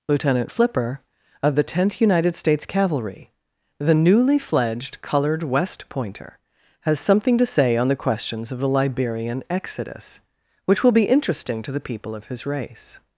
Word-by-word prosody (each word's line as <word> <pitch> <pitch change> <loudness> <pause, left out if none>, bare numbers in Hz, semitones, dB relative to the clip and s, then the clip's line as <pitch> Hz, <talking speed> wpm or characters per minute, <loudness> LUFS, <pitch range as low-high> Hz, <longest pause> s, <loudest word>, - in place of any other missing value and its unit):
"Lieutenant 135 -5 +1
Flipper, 140 - 0 0.4
of 145 -1 +3
the 150 - +4
Tenth 185 +8 -1
United 175 -5 +4
States 150 -3 0
Cavalry, 150 - -2 0.5
the 160 +2 +3
newly 225 - +5
fledged 120 - -2
colored 150 +3 0
West 145 +5 -2
Pointer, 120 -9 -8 0.4
has 155 -2 0
something 210 - +3
to 250 - +4
say 135 - +2
on 125 +2 +1
the 140 - +2
questions 115 0 -3
of 130 - -6
the 135 0 0
Liberian 130 -3 -1
Exodus, 185 +2 -6 0.4
which 195 - +3
will 250 - +7
be 225 -2 +5
interesting 165 - 0
to 135 - -7
the 145 +1 -4
people 110 -4 -8
of 110 0 -12
his 125 -2 -8
race. 140 -4 -7
145 Hz, 160 wpm, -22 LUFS, 125-185 Hz, 0.5 s, will